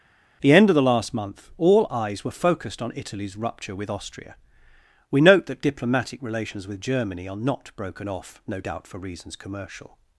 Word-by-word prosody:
The 140 +1 +7
end 200 +3 +10
of 190 - +4
the 145 - +5
last 120 -6 +1
month 100 -1 -9
all 195 +6 +6
eyes 105 -6 -5
were - - -5
focused 160 - -2
on 115 -1 -7
Italy's 100 -7 -10
rupture 110 -3 -8
with 105 +2 -9
Austria 100 -2 -11 0.7
(we 140 - +2
note 185 +3 +9
that 130 -1 -9
diplomatic 130 -3 -2
relations 110 -4 -7
with 100 -1 -11
Germany 100 -6 -4
are 95 - -10
not 125 +5 -5
broken 100 -1 -10
off, 95 -2 -11
no - - -7
doubt - - -10
for - - -14
reasons 90 -3 -12
commercial). 95 -1 -14
115 Hz, 185 wpm, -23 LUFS, 100-140 Hz, 0.7 s, end